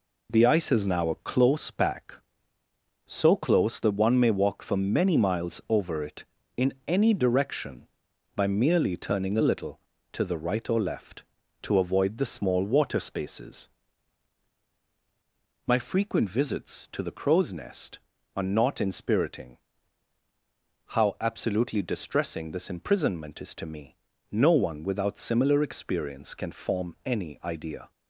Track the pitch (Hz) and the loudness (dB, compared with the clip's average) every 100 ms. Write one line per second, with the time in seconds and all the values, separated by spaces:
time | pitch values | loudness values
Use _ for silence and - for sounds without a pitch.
0 | _ _ _ 113 117 156 - 117 98 90 | _ _ _ 4 6 4 2 0 2 0
1 | 82 78 - 127 123 151 - - 85 - | 0 -2 -4 2 4 2 -4 0 -2 -2
2 | - - _ _ _ _ _ _ _ _ | -14 -20 _ _ _ _ _ _ _ _
3 | - - 156 190 - 101 104 - 110 101 | -8 2 4 4 4 4 4 0 0 2
4 | 110 127 120 98 98 - - 98 98 120 | 4 4 2 4 0 0 -4 -2 0 0
5 | 190 151 101 90 87 - - 110 90 78 | 2 2 2 0 -4 -8 0 -2 0 -6
6 | 76 - - _ _ - 131 - - 185 | -6 -10 -20 _ _ -2 -2 -2 -2 2
7 | 226 190 127 123 139 - - 64 - _ | 2 4 2 2 0 -6 -10 -14 -20 _
8 | _ _ _ - 98 101 135 175 117 87 | _ _ _ -2 0 2 2 2 0 -4
9 | - 101 95 107 135 98 78 - _ _ | -2 -2 0 2 2 0 -6 -12 _ _
10 | _ - 95 85 82 107 - 117 92 71 | _ -6 -4 -2 -2 -4 0 0 0 -6
11 | - - _ _ _ _ - 101 90 95 | -12 -20 _ _ _ _ 0 2 4 2
12 | 98 113 135 - 98 92 101 135 143 95 | 2 0 -2 0 0 0 2 2 2 -2
13 | - 85 71 - 57 - - _ _ _ | -2 -6 -6 -6 -8 -12 -14 _ _ _
14 | _ _ _ _ _ _ _ _ _ _ | _ _ _ _ _ _ _ _ _ _
15 | _ _ _ _ _ _ - 123 - 185 | _ _ _ _ _ _ 0 0 2 -2
16 | 202 175 104 104 143 87 - - - - | 0 0 0 0 0 -2 -4 -8 -8 -6
17 | 87 - 139 170 143 90 58 - - - | -6 -4 2 2 2 -6 -10 -10 -10 -12
18 | _ _ _ - 95 104 123 - 98 - | _ _ _ -4 0 2 2 0 -2 -2
19 | - 104 80 - 64 62 _ _ _ _ | 0 0 0 -6 -16 -18 _ _ _ _
20 | _ _ _ _ _ _ _ _ _ - | _ _ _ _ _ _ _ _ _ 0
21 | 104 - 113 - 113 104 120 104 90 90 | 0 0 -4 -2 0 0 0 -2 -2 -4
22 | - 143 151 90 80 80 - 87 - 202 | -2 -2 -2 -4 -6 -4 -4 -4 0 2
23 | 143 87 76 - - - 82 78 71 _ | 2 -2 -8 -8 -8 -6 -8 -10 -14 _
24 | _ _ _ 104 143 160 90 78 85 98 | _ _ _ 2 4 4 2 -2 -4 -2
25 | 101 - - 117 135 147 147 - - 90 | -2 -2 0 2 2 2 0 -4 -2 -2
26 | 73 67 - - 87 - - 92 90 - | -2 -8 -8 -6 -8 -6 -4 -2 -4 -8
27 | 131 117 85 71 85 82 80 69 - _ | -4 -4 -4 -6 -6 -6 -8 -10 -14 _